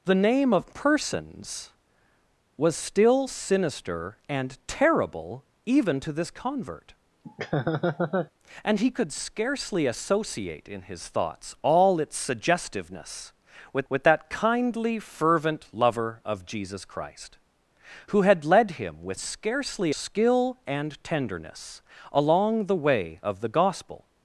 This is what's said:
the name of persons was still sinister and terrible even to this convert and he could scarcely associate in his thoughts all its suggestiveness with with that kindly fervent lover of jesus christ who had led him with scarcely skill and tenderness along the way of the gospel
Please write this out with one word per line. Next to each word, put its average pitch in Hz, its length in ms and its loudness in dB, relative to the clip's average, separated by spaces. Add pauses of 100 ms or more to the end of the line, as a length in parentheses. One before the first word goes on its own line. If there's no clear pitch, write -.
the 190 100 4
name 240 360 4
of 175 220 0
persons - 1000 -2 (840)
was 160 180 2
still 254 520 4
sinister 113 880 -2 (100)
and 131 300 -6 (100)
terrible 113 800 0 (180)
even 208 360 2
to 156 120 -6
this 160 200 -4
convert 214 640 -8 (1700)
and 208 160 0
he 240 140 0
could 175 180 -4
scarcely 214 760 -4
associate 113 840 -4
in 98 140 -12
his 90 260 -14
thoughts - 440 -4 (100)
all 175 360 4
its - 180 -6
suggestiveness 98 1160 -4 (400)
with 131 160 -2
with 135 160 -2
that 160 260 4
kindly 226 680 0
fervent 156 760 0
lover 113 500 0
of 101 220 -6
jesus 98 380 -8
christ - 540 -14 (720)
who 208 120 4
had 180 220 6
led 190 280 6
him 82 300 -8
with 92 180 -6
scarcely - 760 -4
skill 247 720 0
and 143 380 -6
tenderness 98 800 -6 (280)
along 196 540 2
the 180 160 0
way 101 400 0
of 98 200 -4
the 113 80 -4
gospel 160 580 -2 (180)